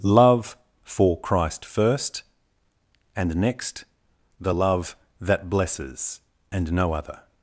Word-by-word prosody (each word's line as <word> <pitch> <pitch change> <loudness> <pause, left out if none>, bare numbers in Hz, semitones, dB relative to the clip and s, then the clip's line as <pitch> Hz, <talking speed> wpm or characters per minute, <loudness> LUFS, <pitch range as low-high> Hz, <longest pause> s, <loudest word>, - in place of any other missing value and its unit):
Love 115 +1 +6 0.2
for 90 -4 +2
Christ - - -1
first, 120 +5 0 0.9
and 85 -3 -2
next 110 +8 -2 0.5
the 95 0 -1
love 90 -1 +1 0.3
that 90 - 0
blesses, 90 -9 -3 0.3
and 90 -4 -2
no 90 -1 +1
other. 75 -1 -8
95 Hz, 105 wpm, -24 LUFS, 85-105 Hz, 0.9 s, Love